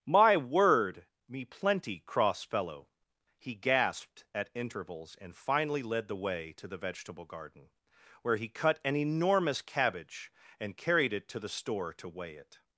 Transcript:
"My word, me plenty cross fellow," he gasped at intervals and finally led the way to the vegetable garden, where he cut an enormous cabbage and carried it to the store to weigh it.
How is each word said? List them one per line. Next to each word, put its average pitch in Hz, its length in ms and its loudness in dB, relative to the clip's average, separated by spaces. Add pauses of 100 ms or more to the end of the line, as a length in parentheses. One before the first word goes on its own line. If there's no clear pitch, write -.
"My 202 300 8
word, 127 680 4 (240)
me 127 160 -8
plenty 185 540 -2
cross 104 440 0
fellow," 82 460 -4 (480)
he 127 160 -10
gasped 113 800 -2
at 104 220 -4
intervals 90 640 -8
and 90 180 -16
finally 147 480 -2
led 113 240 -4
the 104 80 -6
way 90 380 -4
to 90 180 -14
the 95 80 -8
vegetable 87 480 -10
garden, 78 440 -16 (520)
where 117 160 0
he 113 100 -6
cut 160 380 0
an 139 100 0
enormous 160 680 2
cabbage 101 680 -4 (260)
and 104 200 -8
carried 160 340 0
it 101 160 -6
to - 120 -8
the 101 100 -8
store 95 460 -6
to - 120 -16
weigh 85 300 -10
it. - 240 -20 (160)